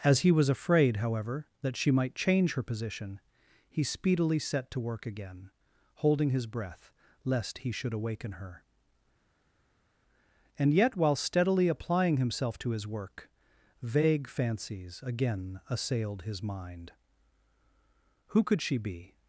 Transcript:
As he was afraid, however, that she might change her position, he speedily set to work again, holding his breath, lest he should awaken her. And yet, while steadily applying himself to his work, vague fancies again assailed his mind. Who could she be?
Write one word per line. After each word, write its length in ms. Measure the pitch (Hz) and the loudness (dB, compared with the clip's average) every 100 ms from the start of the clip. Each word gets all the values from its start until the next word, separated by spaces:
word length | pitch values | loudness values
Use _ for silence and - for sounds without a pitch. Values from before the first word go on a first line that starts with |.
As 180 | 143 135 | 6 6
he 100 | 180 | 6
was 180 | 160 139 | 6 4
afraid, 480 | 135 - 170 135 107 | 0 4 6 6 2
however, 500 | 117 113 107 139 - _ | -2 -2 -4 -8 -10 _
that 160 | 135 123 | -6 0
she 140 | 151 | 2
might 240 | 131 131 | 4 2
change 380 | - - 190 180 | -2 2 4 2
her 100 | - | 0
position, 560 | 117 110 110 - 101 98 _ _ _ _ _ | -4 -6 -6 -8 -10 -12 _ _ _ _ _
he 140 | - | -4
speedily 560 | 139 - 190 175 160 160 | -4 -2 0 2 2 0
set 320 | - 139 123 | 0 -4 -4
to 80 | 131 | -6
work 260 | 117 113 | -4 -6
again, 460 | 117 104 95 92 95 _ _ _ _ | -8 -10 -12 -12 -18 _ _ _ _
holding 360 | _ 151 147 147 | _ 2 4 2
his 160 | 131 113 | 0 -2
breath, 440 | 117 95 - - _ _ _ | -6 -8 -12 -20 _ _ _
lest 360 | 131 127 - - | -2 -2 -2 -8
he 120 | 127 | -6
should 220 | 110 123 | -4 -4
awaken 400 | 110 113 110 110 | -4 -6 -6 -8
her. 300 | 92 98 85 _ _ _ _ _ _ _ _ _ _ _ _ _ _ _ _ _ _ _ - | -10 -14 -16 _ _ _ _ _ _ _ _ _ _ _ _ _ _ _ _ _ _ _ 0
And 160 | 143 | 4
yet, 220 | 156 247 180 | 6 4 4
while 200 | 156 143 | 2 2
steadily 520 | - 175 180 190 180 | 0 2 4 4 2
applying 500 | 147 - 175 180 143 | 0 0 2 4 4
himself 400 | 123 - 123 - | 2 0 -4 -2
to 100 | 120 | -4
his 180 | 110 104 | -4 -4
work, 420 | 107 95 - - _ _ _ _ _ | -8 -8 -14 -20 _ _ _ _ _
vague 460 | 120 135 160 156 139 | -2 2 4 2 -2
fancies 720 | - 120 110 - 98 90 - 127 | -2 -2 -2 -6 -10 -12 -10 -8
again 540 | 120 127 101 92 92 - | 0 0 0 -6 -10 -6
assailed 520 | 120 - 120 107 101 | -6 -2 -2 -2 -6
his 200 | 92 98 | -8 -6
mind. 500 | 104 98 90 87 85 _ _ _ _ _ _ _ _ _ _ _ _ _ _ | -6 -6 -10 -12 -14 _ _ _ _ _ _ _ _ _ _ _ _ _ _
Who 160 | 214 | 0
could 160 | 214 196 | 2 0
she 180 | - 127 | 0 -2
be? 360 | 107 87 85 _ | -4 -8 -14 _